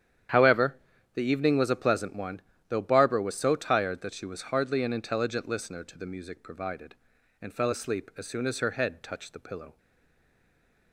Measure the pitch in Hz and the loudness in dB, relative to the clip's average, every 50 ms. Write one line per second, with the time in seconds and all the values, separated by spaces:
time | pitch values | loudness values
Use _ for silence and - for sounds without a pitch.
0 | _ _ _ _ _ - - 123 131 131 123 110 123 139 - _ _ _ _ _ | _ _ _ _ _ 2 6 8 8 8 8 6 4 0 -2 _ _ _ _ _
1 | _ _ _ 127 120 127 143 139 143 151 147 139 131 117 127 - - 127 110 98 | _ _ _ -4 0 0 0 4 4 4 4 4 4 2 0 2 4 2 2 2
2 | 104 95 - 104 98 92 92 92 _ _ _ _ _ _ 120 110 101 - 131 135 | -2 -8 -8 -8 -8 -8 -8 -12 _ _ _ _ _ _ -4 -4 0 4 6 6
3 | 139 135 123 110 98 98 - - - 131 156 151 - - 127 110 101 92 92 87 | 6 6 4 0 -2 -2 -4 0 2 2 2 0 2 2 2 4 4 0 -4 -6
4 | - 101 - - - 92 92 90 - - 131 135 135 127 139 135 123 117 120 117 | -8 -10 -8 -8 -10 -10 -10 -10 -6 -2 -2 -2 0 0 -2 -2 0 0 -2 -4
5 | - - 113 110 117 117 113 120 - - 113 107 - - 92 85 85 - - 85 | -4 -4 -2 -2 0 -2 -2 -6 -4 -4 -6 -6 -6 -10 -12 -12 -12 -14 -12 -10
6 | 92 90 92 92 87 87 90 _ - - 87 85 95 92 90 78 76 71 - _ | -10 -8 -8 -10 -10 -12 -14 _ -14 -16 -10 -8 -6 -6 -6 -8 -12 -20 -20 _
7 | _ _ _ _ _ _ _ _ - 101 - - 120 120 120 - - - 110 95 | _ _ _ _ _ _ _ _ -14 -12 -2 0 0 0 0 -2 -2 -4 -4 -4
8 | - - _ - 98 - - 117 123 131 127 - 123 113 - - 127 101 82 85 | -4 -10 _ -14 -12 -8 -6 -4 -2 -2 -2 0 -2 -2 0 0 -2 -2 -4 -10
9 | - - 92 - - - - 82 _ - 101 85 78 76 _ _ _ _ _ _ | -10 -12 -10 -10 -10 -16 -16 -16 _ -10 -10 -10 -10 -14 _ _ _ _ _ _
10 | _ _ _ _ _ _ _ _ _ _ _ _ _ _ _ _ _ _ | _ _ _ _ _ _ _ _ _ _ _ _ _ _ _ _ _ _